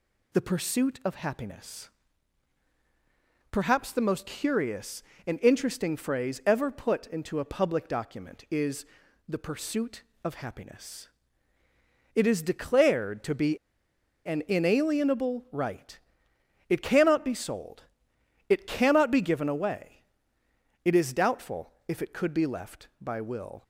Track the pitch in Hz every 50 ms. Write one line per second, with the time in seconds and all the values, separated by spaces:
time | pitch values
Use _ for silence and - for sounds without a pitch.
0 | _ _ _ _ _ _ _ 180 175 - 185 170 - - - 247 262 269 - -
1 | _ 190 - - - 151 120 - 123 101 87 104 - - - - - - _ _
2 | _ _ _ _ _ _ _ _ _ _ _ _ _ _ _ _ _ _ _ _
3 | _ _ _ _ _ _ _ _ _ _ - 208 185 180 247 277 - - - 254
4 | 233 202 185 - - - - - - 285 285 220 147 117 104 95 - - - -
5 | _ _ - - _ - 165 165 - 240 269 262 - 247 - - - 170 156 143
6 | - - 139 127 123 131 131 - - 202 220 233 285 277 285 - - 240 196 -
7 | - - - 160 151 - 160 151 139 - - - 196 170 165 160 - - 143 120
8 | 110 - - 107 90 82 - - - _ 160 151 147 143 135 - - _ - _
9 | _ _ _ _ _ - 151 151 - - 151 - - - - 220 226 247 - -
10 | _ _ _ _ - 170 - - - 120 - - 87 - - - - - - -
11 | - _ _ _ _ _ _ _ _ _ _ _ _ _ _ _ _ _ _ _
12 | _ _ _ 226 208 226 226 170 160 175 175 - - - 247 262 311 302 185 123
13 | 107 98 104 107 - - 151 127 151 151 156 - _ _ _ _ _ _ _ _
14 | _ _ _ _ _ 175 160 151 - - 196 180 165 170 208 269 302 320 302 294
15 | 294 277 269 233 262 254 247 247 247 _ - 143 135 113 - - _ - - -
16 | _ _ _ _ _ _ _ _ _ _ _ _ _ _ 180 160 - - 240 277
17 | 311 320 302 294 294 262 240 - - - 120 95 80 - - - - _ _ _
18 | _ _ _ _ _ _ _ _ _ _ 196 - - - - - 240 269 285 302
19 | 302 240 240 262 180 165 160 135 151 147 143 147 190 208 143 - - - _ _
20 | _ _ _ _ _ _ _ _ _ _ _ _ _ _ _ _ _ 175 170 175
21 | 160 131 127 160 180 233 262 - - - 104 82 80 - _ _ _ - 165 -
22 | 151 - - - 185 170 147 160 160 139 117 90 90 - - _ - _ _ _
23 | - 131 117 113 110 110 123 110 95 - - 101 _